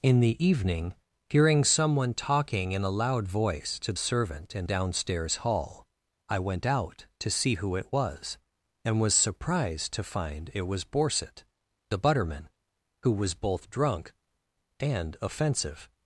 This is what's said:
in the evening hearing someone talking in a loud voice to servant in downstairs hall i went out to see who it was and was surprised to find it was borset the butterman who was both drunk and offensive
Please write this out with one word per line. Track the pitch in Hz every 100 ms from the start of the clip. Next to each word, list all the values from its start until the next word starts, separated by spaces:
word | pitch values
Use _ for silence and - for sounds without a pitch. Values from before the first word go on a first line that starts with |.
in | 131 123
the | 117 -
evening | 175 156 92 82 85 - _ _ _
hearing | 147 156 151
someone | 131 - 156 143 123
talking | 117 - 143 143 104 92
in | 98
a | 98
loud | 98 120 127 95
voice | 101 107 78 - -
to | -
servant | 95 - 123 107 76 -
in | 101
downstairs | 87 95 92 90 - 87 80 -
hall | 120 101 - - _ _ _ _ -
i | 101
went | 92 92
out | 120 135 85 - - _
to | 110
see | - 135
who | 98 98
it | 92 -
was | 139 113 73 - - _ _ _ _
and | 117 110
was | 110
surprised | - - - - 175 104 80 -
to | -
find | 101 101 80 76 85
it | 101
was | 90 98
borset | - 143 151 - - - _ _ _ _ _
the | 101
butterman | 143 143 85 71 73 _ _ _ _ _
who | 127
was | 104 98
both | - 107 92 -
drunk | 123 147 90 - _ _ _ _ _ _ _
and | 147 110 82 -
offensive | 113 - 151 - 76 76 - _